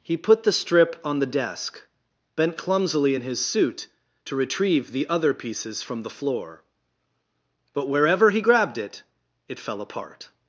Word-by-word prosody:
He 165 Hz, -, -2 dB
put 220 Hz, +6 st, +4 dB
the 210 Hz, -, +4 dB
strip 170 Hz, -2 st, +3 dB
on 145 Hz, -2 st, -2 dB
the 140 Hz, -, +2 dB
desk, 135 Hz, -1 st, -5 dB, 0.5 s
bent 160 Hz, +1 st, 0 dB
clumsily 160 Hz, -7 st, +1 dB
in 130 Hz, -, -2 dB
his 125 Hz, -1 st, -3 dB
suit -, -, -1 dB, 0.4 s
to -, -, -6 dB
retrieve 145 Hz, 0 st, 0 dB
the 130 Hz, -, -3 dB
other 170 Hz, -4 st, +2 dB
pieces 110 Hz, -3 st, -7 dB
from 115 Hz, -3 st, -7 dB
the -, -, -9 dB
floor. 120 Hz, -, -6 dB, 1.1 s
But 140 Hz, -, -4 dB
wherever 175 Hz, +10 st, +5 dB
he 220 Hz, +2 st, 0 dB
grabbed 225 Hz, -1 st, +3 dB
it, 100 Hz, -, -9 dB, 0.5 s
it -, -, -9 dB
fell -, -, -8 dB
apart. -, -, -12 dB
150 Hz, 160 wpm, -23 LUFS, 130-185 Hz, 1.1 s, wherever